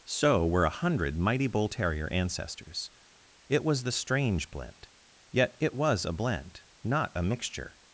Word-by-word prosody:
So 85 - +4
were 85 +1 +4
a - - +4
hundred 130 - -1
mighty 115 +10 +2
bull 105 -2 0
terrier 80 -6 -2
ancestors. 90 0 -3 0.6
It 150 +2 +3
was 150 -5 +2
the 125 - -2
strange 125 - +1
blend. - - -13 0.4
Yet 125 0 +3
it 155 -3 +1
was 125 - +2
a 85 - -2
blend; 85 - -4 0.2
not - - +1
a 90 - -1
mixture. 120 +8 -4
105 Hz, 160 wpm, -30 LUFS, 85-130 Hz, 0.6 s, So